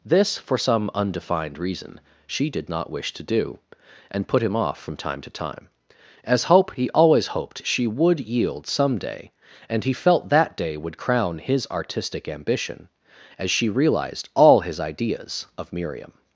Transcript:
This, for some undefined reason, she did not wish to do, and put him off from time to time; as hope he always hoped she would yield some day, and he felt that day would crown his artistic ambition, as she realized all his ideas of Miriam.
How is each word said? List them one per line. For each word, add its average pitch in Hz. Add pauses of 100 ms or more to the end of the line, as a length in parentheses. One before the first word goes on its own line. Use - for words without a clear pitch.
This, 180
for -
some 113
undefined 82
reason, 87 (240)
she -
did 85
not 82
wish 73
to -
do, 78 (500)
and 101
put 127
him 104
off 98
from 78
time 71
to -
time; - (540)
as 123
hope 185
he 127
always 156
hoped -
she 123
would 151
yield 104
some 139
day, - (380)
and 113
he 127
felt 170
that 151
day 80
would 78
crown 101
his 127
artistic -
ambition, 82 (480)
as 92
she 117
realized 104
all 139
his 82
ideas 80 (100)
of 85
Miriam. 80 (220)